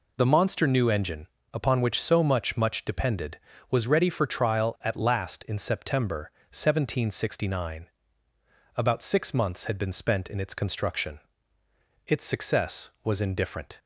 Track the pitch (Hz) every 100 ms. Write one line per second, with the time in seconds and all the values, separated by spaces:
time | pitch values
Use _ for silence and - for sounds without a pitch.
0 | _ - 127 151 190 - 147 127 120 104
1 | 90 78 78 _ _ - 135 127 123 -
2 | - 170 151 127 - - 113 - - -
3 | 131 98 78 - _ - - 127 113 151
4 | 180 - 147 - 117 110 113 - 113 -
5 | 113 117 92 - - 104 - 110 - 135
6 | 107 78 76 _ _ - - 147 135 131
7 | 113 - 113 - 101 95 82 80 82 _
8 | _ _ _ _ _ _ _ - 120 117
9 | - 190 - 131 101 90 - 101 98 -
10 | - 101 - 101 98 - 101 - 95 -
11 | 78 76 _ _ _ _ _ _ _ _
12 | - 156 - 117 - 127 87 - - _
13 | 113 101 98 92 92 - - -